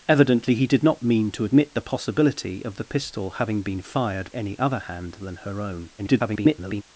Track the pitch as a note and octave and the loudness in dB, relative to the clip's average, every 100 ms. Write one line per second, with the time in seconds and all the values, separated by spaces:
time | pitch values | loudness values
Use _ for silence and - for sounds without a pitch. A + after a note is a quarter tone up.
0 | - D3+ C3+ A#2+ - A#2 C3 C3+ D#3 - | 4 6 6 6 2 2 4 4 4 2
1 | A#2+ A#2 G#2+ - G#2+ C#3 D3 A#2 - B2+ | 2 2 2 -2 4 4 4 -4 -4 -4
2 | - G#2+ D3+ - G2 F#2+ - G2+ - - | -2 2 2 0 -8 -8 -10 -10 -6 -6
3 | - - F#2+ - A2+ G#2+ G2 F#2 - - | -6 -6 -8 -4 -2 -2 -2 -6 -4 -4
4 | A#2 F#2+ F#2+ B2 G2+ G2+ C3+ B2 - F2 | -2 -4 -8 -8 -8 -2 -2 -2 -6 -10
5 | F2 E2+ F#2+ F2+ G2+ G2+ G#2 F2 E2+ - | -10 -10 -12 -10 -8 -8 -6 -8 -12 -10
6 | G2+ B2 A#2 G#2 G2+ - F#2+ G#2 - | 0 0 0 0 0 0 -6 -8 -8